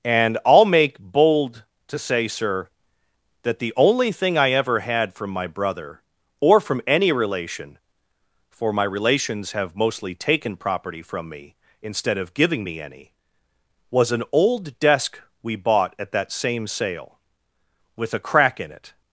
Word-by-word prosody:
And 115 -1 +2
I'll 215 - +10
make 160 -8 +3
bold 135 - +2 0.2
to 150 - -7
say, 120 -5 -1
sir, 95 -4 -4 0.7
that 120 -1 -3
the 115 -2 -5
only 240 +1 +4
thing 185 -2 -1
I 135 -2 +5
ever 130 -3 +1
had 115 -5 -2
from 105 +1 -9
my 90 -1 -5
brother, 95 +3 -6 0.4
or 210 +9 +7
from 140 - -4
any 165 +7 +4
relation, 90 - -4 0.7
for 110 -2 -4
my 100 0 +1
relations 105 0 -1
have 95 -4 -5
mostly 110 -4 -3
taken 130 - -1
property 80 0 -6
from 80 0 -10
me 75 -2 -17 0.3
instead 105 -1 -3
of 90 -2 -7
giving 155 - +1
me 85 -3 -8
any, 75 -2 -16 0.8
was 120 -1 +2
an 120 0 -1
old 170 - +1
desk 150 -4 +2 0.2
we 115 -1 -5
bought 95 - +1
at - - -10
that - - -3
same 115 -3 -3
sale, - - -6 0.8
with - - -6
a - - -2
crack - - +3
in - - -9
it. - - -21
115 Hz, 155 wpm, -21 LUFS, 100-145 Hz, 0.8 s, I'll